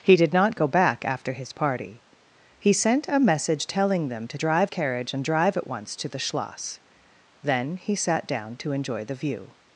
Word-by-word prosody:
He 190 -2 +10
did 170 -2 +4
not 200 +5 +5
go 155 - +2
back 175 -5 +3
after 130 -1 -3
his 130 -3 -10
party. 125 -6 -3 0.6
He 205 - +5
sent 230 +9 +3
a 280 - +2
message 160 - +3
telling 195 -5 +1
them 115 -3 -7
to 135 - -9
drive 160 +6 +2
carriage 130 -7 -3
and 135 0 -3
drive 160 +6 +2
at - - -2
once 115 -5 -8
to - - -5
the - - -9
Schloss, - - -4 0.6
then 130 +7 -1
he 205 +3 -2
sat 170 -4 0
down 120 -4 -5
to 150 - -5
enjoy 135 -6 -4
the 135 - -6
view. 135 -1 -6
155 Hz, 195 wpm, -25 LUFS, 130-185 Hz, 0.6 s, He